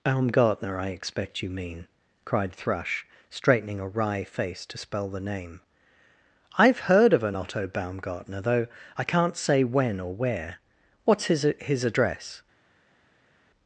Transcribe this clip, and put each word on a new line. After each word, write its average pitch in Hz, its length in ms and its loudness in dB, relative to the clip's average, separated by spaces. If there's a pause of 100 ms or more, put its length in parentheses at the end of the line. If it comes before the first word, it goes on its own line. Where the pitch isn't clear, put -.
"Baumgartner, 120 760 2
I 95 80 -4
expect - 560 -8
you 98 60 -6
mean!" 87 360 -8 (400)
cried 98 300 -2
Thrush, - 500 -6 (240)
straightening 104 500 0
a 98 80 -6
wry 104 360 -2
face 92 420 -6
to - 140 -14
spell 101 300 -6
the 98 100 -8
name. 92 420 -8 (960)
"I've 233 320 4
heard 202 240 8
of 120 100 4
an 101 140 -2
Otto 95 320 -4
Baumgartner, 92 720 -6
though 117 280 2 (280)
I 131 80 -4
can't 175 320 0
say 135 300 2
when 120 340 0
or 90 160 -6
where. 98 440 -4 (440)
What's 208 220 4
his 147 200 2 (140)
his 131 240 -2
address?" 113 580 -2 (1200)